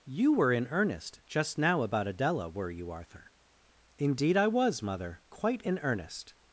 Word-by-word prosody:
"You 250 - +3
were 125 - +4
in 120 0 +1
earnest 195 +8 -2
just 155 +1 -1
now 165 +2 +3
about 105 -3 -1
Adela, 90 -3 -1
were 90 +1 -6
you, 85 0 -10
Arthur?" 80 0 -15 0.7
"Indeed 145 +5 +2
I 200 +1 +6
was, 245 - +2
mother; 95 -4 -7
quite 225 +3 -2
in 185 -1 -1
earnest." 115 - -5
140 Hz, 165 wpm, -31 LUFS, -, 0.7 s, I